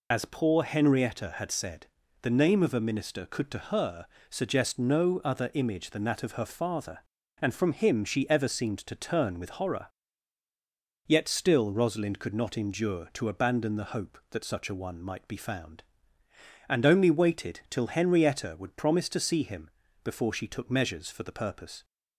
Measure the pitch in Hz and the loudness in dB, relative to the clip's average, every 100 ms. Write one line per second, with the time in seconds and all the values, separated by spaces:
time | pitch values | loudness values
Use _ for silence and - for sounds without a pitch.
0 | _ 117 - - 160 160 - 151 147 135 | _ 0 0 0 4 4 2 4 6 6
1 | 123 - 98 - 104 - 95 80 - _ | 2 -2 -10 -8 -6 -6 -6 -10 -20 _
2 | _ _ 120 123 156 202 160 123 113 107 | _ _ 0 4 6 6 4 2 -2 -4
3 | - - 90 - 143 - - 214 131 85 | -6 -10 -8 -6 -4 -6 -4 -2 -2 -6
4 | - _ _ - 127 135 120 - 123 151 | -18 _ _ -6 0 0 0 -2 0 2
5 | 180 180 147 127 127 156 123 92 - 104 | 2 0 -2 -2 -2 0 -2 -4 -8 -4
6 | 107 110 113 - 110 - 170 165 - - | -2 -2 -6 -6 -8 -4 -4 -4 -8 -16
7 | _ _ _ _ 156 - 180 - 220 117 | _ _ _ _ -4 2 0 2 2 2
8 | 101 139 135 151 131 - 117 98 - 117 | 0 -2 2 2 2 -2 -4 -4 -8 -12
9 | - 170 117 87 90 - 190 120 - _ | -2 0 0 -2 -10 -6 -4 -4 -8 _
10 | _ _ _ _ _ _ _ _ _ _ | _ _ _ _ _ _ _ _ _ _
11 | - 156 - - 190 147 107 101 120 110 | 2 2 2 0 4 4 2 0 0 0
12 | 104 98 117 107 113 117 104 95 107 90 | -4 -4 -6 -4 -4 -2 -4 -2 -4 -4
13 | 80 - 113 98 123 123 110 104 98 117 | -8 -4 -4 0 0 0 0 -4 -4 -6
14 | 87 - _ 113 - - - 95 92 87 | -8 -14 _ -10 -6 -8 -6 -8 -8 -8
15 | 92 95 - 101 - 98 78 82 _ _ | -10 -10 -10 -10 -8 -10 -10 -20 _ _
16 | _ _ _ - - - - 127 143 185 | _ _ _ -20 -20 -20 -4 4 6 8
17 | 185 151 175 165 90 - _ - 117 165 | 6 6 4 2 -8 -12 _ -4 -2 0
18 | 180 175 156 139 92 80 95 - 151 170 | 4 6 4 2 -8 -10 -12 -2 2 2
19 | 170 165 - 165 123 92 78 _ _ _ | 0 -4 0 0 -2 -6 -12 _ _ _
20 | - - 113 - 107 - - 131 120 82 | -10 -2 -2 -2 -6 -8 -2 0 0 -4
21 | - - - - 107 - 85 - _ _ | -12 -12 -12 -6 -6 -6 -16 -16 _ _
22 | _ | _